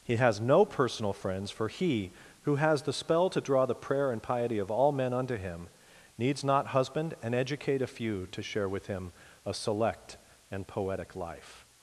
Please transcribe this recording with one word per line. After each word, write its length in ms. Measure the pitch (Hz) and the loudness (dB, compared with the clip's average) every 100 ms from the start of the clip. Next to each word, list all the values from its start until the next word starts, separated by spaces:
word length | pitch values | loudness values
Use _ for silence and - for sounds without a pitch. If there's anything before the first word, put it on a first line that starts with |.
He 120 | - | 0
has 260 | 117 127 104 | 4 4 4
no 240 | 117 156 | 4 6
personal 480 | 208 - 120 - 104 | 6 4 0 2 -4
friends, 380 | 98 101 95 104 | -2 -4 -4 -6
for 160 | - 110 | -4 -4
he 440 | - 180 117 90 - - - | 0 0 0 -2 -10 -20 -6
who 120 | - | -2
has 280 | 143 156 151 | 2 4 2
the 100 | 143 | 0
spell 360 | - - 165 185 | -4 0 2 4
to 140 | 160 | 0
draw 260 | 139 135 131 | 2 2 4
the 80 | |
prayer 360 | 113 - 139 139 | 0 -2 0 0
and 120 | 113 | -2
piety 360 | - 123 120 110 | -2 -2 0 -2
of 120 | 98 | -2
all 220 | 110 143 | 2 4
men 200 | 139 127 | 4 0
unto 240 | 123 127 117 | -2 -2 -4
him 320 | 95 85 87 - - - - - | -6 -8 -14 -20 -20 -20 -20 -2
needs 280 | 123 139 | 0 0
not 240 | 139 139 110 | 2 2 4
husband 460 | 131 131 156 165 - | 2 2 -2 -4 -4
and 120 | 113 | -2
educate 480 | 123 127 147 - 135 | 0 0 -2 -2 0
a 40 | 123 | -2
few 400 | - 113 101 92 | -2 -2 -2 -4
to 160 | - | -8
share 260 | 101 110 98 | -4 -2 -2
with 180 | 95 - | -4 -4
him 260 | 98 90 - - - | -8 -8 -14 -20 -12
a 80 | - | -8
select 640 | 98 - 104 110 - - - - - _ | -4 -2 2 0 0 -12 -20 -20 -20 _
and 160 | 98 95 | -8 -6
poetic 480 | - 95 95 87 | -4 -2 -4 -8
life. 520 | 95 85 76 - - - _ | -10 -10 -10 -16 -20 -20 _